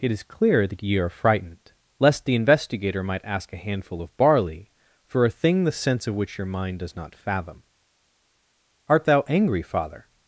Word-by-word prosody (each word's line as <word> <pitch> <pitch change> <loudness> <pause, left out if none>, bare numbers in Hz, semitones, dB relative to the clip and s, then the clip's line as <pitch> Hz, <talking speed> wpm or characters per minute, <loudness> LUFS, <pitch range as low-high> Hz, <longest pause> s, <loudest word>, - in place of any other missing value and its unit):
It 130 -2 0
is 105 -2 -4
clear 220 - +2
that 100 +2 -10
ye 100 -1 0
are 85 -2 -1
frightened 90 -3 -1 0.3
lest 145 +1 +5
the 130 - 0
investigator 115 -7 +2
might 95 0 -5
ask 100 -3 -6
a 95 - -11
handful 95 -2 -8
of 85 - -13
barley 100 - +3 0.3
for 125 -2 +1
a 115 - +3
thing 175 +6 +2
the 155 - +1
sense 125 -3 -2
of 110 - -3
which 100 -1 -5
your 100 - -6
mind 95 -1 -6
does 90 -2 -10
not - - -13
fathom." 95 -4 -7 1.2
"Art 155 +1 +4
thou 145 -2 +5
angry, 180 - +2
father? - - -6
105 Hz, 185 wpm, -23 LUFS, 95-140 Hz, 1.2 s, lest